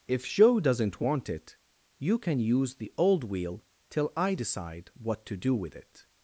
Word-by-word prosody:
"If 125 0 -2
Joe 225 - +7
doesn't 120 - +1
want 150 -4 -1
it, 80 - -9 0.4
you 195 +12 +1
can 170 - -1
use 125 +3 +1
the - - -10
old 185 -2 +4
wheel 90 -5 -5 0.3
till 150 -1 -1
I 190 +4 +1
decide 85 - -5
what 110 -2 -5
to 100 - -7
do 130 +8 0
with 90 - -4
it. - - -20
125 Hz, 185 wpm, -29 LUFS, 100-160 Hz, 0.4 s, Joe